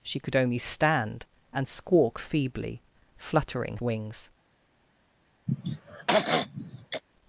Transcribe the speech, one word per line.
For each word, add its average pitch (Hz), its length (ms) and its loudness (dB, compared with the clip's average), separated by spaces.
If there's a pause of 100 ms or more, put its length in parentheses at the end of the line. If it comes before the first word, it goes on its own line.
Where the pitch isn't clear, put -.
She - 160 -6
could 135 160 -4
only 127 220 4
stand 120 680 2 (260)
and 135 140 -2
squawk 151 500 4
feebly, 120 640 -4 (340)
fluttering - 640 -2
wings. 113 480 -4 (3000)